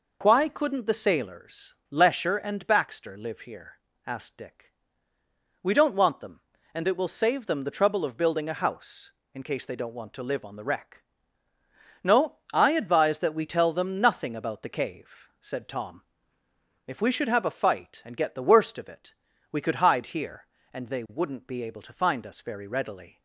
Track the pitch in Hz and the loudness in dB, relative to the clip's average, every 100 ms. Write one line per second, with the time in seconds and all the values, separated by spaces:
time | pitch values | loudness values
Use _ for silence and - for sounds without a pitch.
0 | _ _ 208 247 302 - 294 269 214 208 | _ _ 6 6 4 -2 -2 -2 -2 2
1 | 208 160 98 87 - - - _ _ 143 | 2 2 -2 -12 -14 -12 -12 _ _ 4
2 | 175 - 170 202 202 208 - 214 151 - | 4 6 -2 -2 -4 -8 2 0 0 -10
3 | 104 101 113 107 - 104 85 - _ _ | -12 -10 -10 -10 -14 -16 -16 -20 _ _
4 | - 120 - - 98 _ _ _ _ _ | -10 -8 -8 -12 -18 _ _ _ _ _
5 | _ _ _ _ _ _ 180 214 302 190 | _ _ _ _ _ _ 0 4 4 4
6 | 185 - 98 78 _ _ _ 165 165 180 | 2 2 -14 -16 _ _ _ -4 -2 -2
7 | 180 - 220 269 214 147 139 - 202 196 | -2 0 0 0 -4 -4 -4 0 0 2
8 | 147 113 170 151 151 156 170 92 - - | -4 0 0 0 -4 -2 -2 -4 -12 -12
9 | - _ _ 135 131 131 - 123 117 120 | -12 _ _ -14 -6 -6 -6 -6 -6 -6
10 | 107 - 123 139 101 104 110 139 - - | -12 -10 -4 -4 -6 -10 -4 -4 -6 -20
11 | _ _ _ _ _ _ _ _ - _ | _ _ _ _ _ _ _ _ -20 _
12 | 180 226 311 _ - 151 233 320 180 170 | 4 4 4 _ -4 2 4 2 2 4
13 | 156 151 165 160 156 170 165 160 185 190 | 4 2 -2 -2 -2 2 2 2 -2 2
14 | 233 - 131 113 113 107 123 - 123 87 | 0 0 -8 -6 -6 -6 -8 -4 -6 -6
15 | - - - _ - 131 117 135 101 82 | -20 -20 -20 _ -8 -8 -6 -6 -8 -12
16 | _ _ _ _ _ _ _ _ - 127 | _ _ _ _ _ _ _ _ -14 -2
17 | 226 240 262 233 185 - 190 107 90 - | -2 0 0 0 0 0 0 0 -6 -18
18 | 117 120 147 - 131 220 - - 101 - | -14 -4 -4 -2 8 8 8 -6 -12 -18
19 | - _ _ _ _ 151 160 131 175 131 | -20 _ _ _ _ -4 -2 4 4 4
20 | 113 160 110 - _ _ _ 131 117 127 | -2 -6 -6 -10 _ _ _ -12 -6 -6
21 | 113 117 165 127 - 123 113 110 - - | -6 -4 -4 -4 -8 -8 -8 -10 -16 -2
22 | 180 135 104 - - 101 101 127 123 95 | 0 0 -8 -10 -10 -10 -4 -4 -4 -10
23 | 90 _ | -16 _